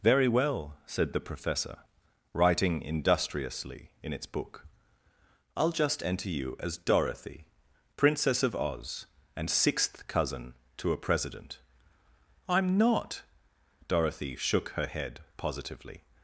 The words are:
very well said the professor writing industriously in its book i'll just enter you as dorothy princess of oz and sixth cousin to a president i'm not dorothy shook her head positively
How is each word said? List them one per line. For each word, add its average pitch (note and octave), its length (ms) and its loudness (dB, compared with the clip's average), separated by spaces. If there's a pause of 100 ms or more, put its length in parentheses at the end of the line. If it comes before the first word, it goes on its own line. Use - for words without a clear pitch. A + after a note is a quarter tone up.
very B2+ 240 6
well A#2 500 0 (100)
said D#2+ 260 0
the D2+ 60 0
professor - 580 -4 (560)
writing F2 480 4
industriously D2 1120 -2 (100)
in D2+ 120 -6
its C#2 120 -8
book - 400 -8 (920)
i'll E3 160 2
just D3 320 0
enter F#2 260 -2
you C2 300 -4
as E2+ 180 -4
dorothy D2+ 680 0 (520)
princess C#3+ 440 2
of A#2 140 0
oz C2 520 -6 (280)
and D#2+ 140 -4
sixth - 580 0
cousin C2 460 -2 (240)
to F2 140 0
a D2+ 60 0
president - 600 -2 (880)
i'm F#3 300 2
not - 460 2 (680)
dorothy D#2 460 0
shook - 340 0
her D2 180 -2
head C2 320 -6 (160)
positively - 680 -6 (200)